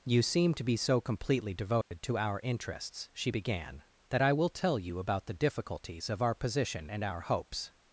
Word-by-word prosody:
"You 120 -2 +5
seem 175 +6 +5
to 135 - -5
be 120 -1 +2
so 125 +3 +4
completely 110 0 0
devoted 105 -3 -1
to 120 - -1
our 105 -2 0
interests," 120 -3 -5
she - - -1
began, 90 - -2 0.3
"that 130 +1 +4
I 140 +1 +7
will 165 +4 +4
tell 175 -6 +1
you 90 -1 -5
about 95 0 -1
the - - -5
difficulties 90 - -2
of 110 +3 -2
our 115 -1 +3
position 125 - -1
and 105 0 -5
our 90 -5 -3
hopes. - - -2
115 Hz, 195 wpm, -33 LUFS, 95-130 Hz, 0.3 s, I